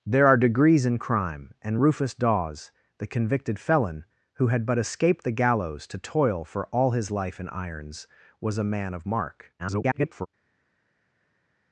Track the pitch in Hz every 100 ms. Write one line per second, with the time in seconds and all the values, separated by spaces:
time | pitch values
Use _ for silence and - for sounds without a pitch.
0 | - 127 139 131 123 113 156 160 123 120
1 | - 113 90 76 69 - 107 110 147 147
2 | 131 - 120 104 80 76 - _ _ _
3 | 104 123 110 135 - 104 - 160 101 78
4 | - _ _ - 123 123 113 120 107 -
5 | 170 175 135 113 123 117 85 73 - 95
6 | - 156 135 90 85 101 - 120 131 120
7 | 95 101 92 - 90 92 90 80 76 78
8 | - _ _ _ 110 107 104 104 95 90
9 | 87 113 76 _ - _ 90 101 131 -
10 | - - 92 _ _ _ _ _ _ _
11 | _ _ _ _ _ _ _